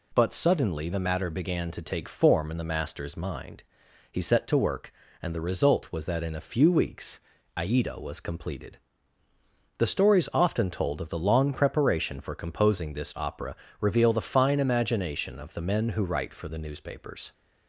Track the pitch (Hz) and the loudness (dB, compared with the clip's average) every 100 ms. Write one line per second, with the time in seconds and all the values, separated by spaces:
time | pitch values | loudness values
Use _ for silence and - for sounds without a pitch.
0 | _ - 113 - 170 175 113 76 80 95 | _ 2 2 2 2 2 0 -2 -2 -2
1 | 92 92 90 80 90 90 85 - 82 87 | -2 -2 -2 -4 -4 -4 -4 -6 -6 -6
2 | 78 - 160 95 78 82 82 80 78 - | -6 2 4 4 0 -4 -2 -2 -2 -6
3 | 73 - 92 71 - 90 _ _ _ _ | -8 -6 -6 -6 -10 -16 _ _ _ _
4 | _ - 87 120 - 147 95 67 - _ | _ -4 2 0 2 0 0 -2 -10 _
5 | _ _ 82 82 82 92 139 117 - 82 | _ _ -6 -4 -4 2 4 2 0 -6
6 | 78 85 82 78 - 113 156 170 73 64 | -4 -4 -4 -6 -6 4 4 4 0 -4
7 | - - _ _ _ - 87 127 87 65 | -10 -10 _ _ _ -6 0 0 0 -4
8 | 71 73 - 82 87 67 65 - _ _ | -8 -6 -6 -6 -6 -8 -12 -18 _ _
9 | _ _ _ _ _ _ _ - 113 - | _ _ _ _ _ _ _ -2 -2 4
10 | 202 196 - 135 175 - 98 - 73 78 | 6 6 4 2 2 2 -2 0 -2 -2
11 | 78 85 90 120 139 135 139 - 135 82 | -4 0 4 4 4 2 2 4 2 2
12 | - 69 - 73 85 - 107 101 78 76 | -2 -8 -8 -6 -8 2 2 4 -4 -4
13 | 76 - 76 - 64 - - _ 104 107 | -6 -4 -6 -6 -10 -10 -20 _ 0 4
14 | 117 107 - 135 131 143 135 123 113 110 | 4 2 0 2 4 2 2 0 0 0
15 | 85 73 - 64 80 - 85 104 113 101 | -2 -4 -8 -10 -10 -6 0 0 0 -2
16 | 90 76 67 - 76 80 76 76 85 - | 0 -2 -4 -8 -8 -6 -8 -10 -12 -12
17 | - - - _ _ _ | -12 -12 -14 _ _ _